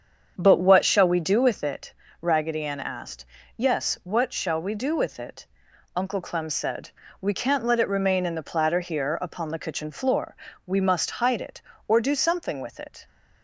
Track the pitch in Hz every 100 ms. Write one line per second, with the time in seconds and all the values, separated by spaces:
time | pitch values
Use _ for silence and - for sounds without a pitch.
0 | _ _ _ - 185 180 185 190 - 214
1 | 180 175 160 214 262 - 147 - - _
2 | - - 170 156 156 156 147 143 135 123
3 | - - - - - - 254 165 - -
4 | 180 214 262 - 185 160 180 214 262 320
5 | 185 - 120 - - _ _ - _ 180
6 | 190 196 - 170 156 - 139 123 147 -
7 | - - 196 190 254 277 240 233 214 196
8 | 190 185 180 165 151 170 156 175 175 156
9 | 139 160 139 - 160 160 - - 151 -
10 | 262 180 - - - - - 190 190 175
11 | - - 214 254 - - - - - 226
12 | 233 285 - 349 - 139 123 - - -
13 | - _ _ _